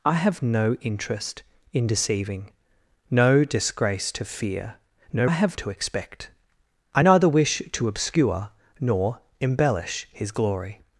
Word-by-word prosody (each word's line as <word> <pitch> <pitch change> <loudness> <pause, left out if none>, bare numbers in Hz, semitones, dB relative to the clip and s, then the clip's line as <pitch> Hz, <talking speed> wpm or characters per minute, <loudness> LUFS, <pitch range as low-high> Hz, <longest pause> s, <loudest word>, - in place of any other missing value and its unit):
I 150 - +3
have 175 +1 +1
no 115 -2 +1
interest 105 -3 -5 0.3
in 125 - +1
deceiving, 100 -2 -1 0.6
no 130 +4 +6
disgrace 100 -5 -1
to - - -6
fear, 100 -2 -6 0.4
no 120 +2 +2
have 175 +2 +1
to 105 - -6
expect. 100 - -6 0.6
I - - +5
neither 185 0 +8
wish 155 -2 +3
to 120 - -1
obscure 105 - 0 0.3
nor 115 -2 -1 0.2
embellish 130 -1 0
his 105 -1 -7
glory. 105 -2 -3
115 Hz, 125 wpm, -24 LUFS, 100-145 Hz, 0.6 s, neither